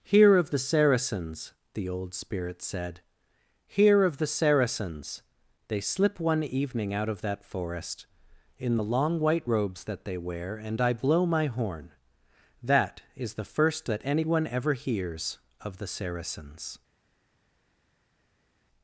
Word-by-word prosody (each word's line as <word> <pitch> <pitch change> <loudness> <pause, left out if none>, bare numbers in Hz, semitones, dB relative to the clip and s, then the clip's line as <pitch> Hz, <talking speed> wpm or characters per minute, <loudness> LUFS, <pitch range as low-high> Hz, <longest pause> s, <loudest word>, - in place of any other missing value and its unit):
"Hear 205 -1 +9
of 175 -4 +3
the 140 - +1
Saracens!" 130 - +1 0.2
the 90 - -4
old 90 0 -6
spirit 90 -2 -6
said. 90 -1 -6 0.6
"Hear 205 0 +6
of 175 -6 +2
the 155 - -1
Saracens! 125 - +1 0.5
They 105 -2 -2
slip 200 - +1
one 160 -2 +1
evening 125 -7 -2
out 105 +2 -1
of 105 -4 -6
that 100 -1 -4
forest, 85 -3 -6 0.5
in 120 -2 0
the 110 - +1
long 140 +9 +1
white 155 -2 +1
robes 105 -6 -1
that 105 -2 -7
they 95 -3 -5
wear, 90 +3 -6
and 110 +2 -4
I 120 0 +4
blow 155 +9 +3
my 160 -2 +2
horn. 110 - -5 0.7
That - - +2
is - - -6
the - - -6
first 155 +1 +1
that 110 -3 -2
anyone 160 +3 +1
ever 125 +4 0
hears 95 - -4 0.2
of 100 -3 -9
the 105 - -8
Saracens." 85 -4 -7
115 Hz, 140 wpm, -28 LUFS, 95-155 Hz, 0.7 s, Hear